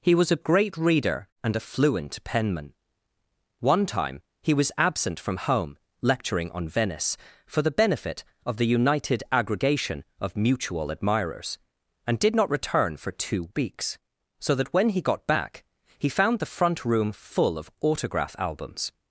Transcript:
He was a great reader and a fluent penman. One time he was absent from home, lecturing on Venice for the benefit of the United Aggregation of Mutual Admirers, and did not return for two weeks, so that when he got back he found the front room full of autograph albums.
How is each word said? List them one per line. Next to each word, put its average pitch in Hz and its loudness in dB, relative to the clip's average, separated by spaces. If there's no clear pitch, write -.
He 175 6
was 170 4
a 156 0
great 196 4
reader 156 2
and 110 0
a 110 0
fluent 110 0
penman. 92 -2
One 170 2
time 71 -4
he 156 2
was 139 2
absent 156 0
from 92 -4
home, 90 -2
lecturing 107 0
on 87 -4
Venice 92 -2
for - -2
the 147 0
benefit 175 0
of 120 -4
the 117 2
United 120 2
Aggregation 117 0
of 98 -4
Mutual 101 0
Admirers, 90 -2
and 120 0
did 214 2
not 214 2
return 123 0
for - -8
two 90 -4
weeks, - -4
so - 0
that 131 -2
when 214 4
he 185 0
got - -2
back 117 -2
he 143 0
found 214 0
the - -4
front 175 0
room 110 2
full 107 -2
of 78 -12
autograph 110 0
albums. 78 -6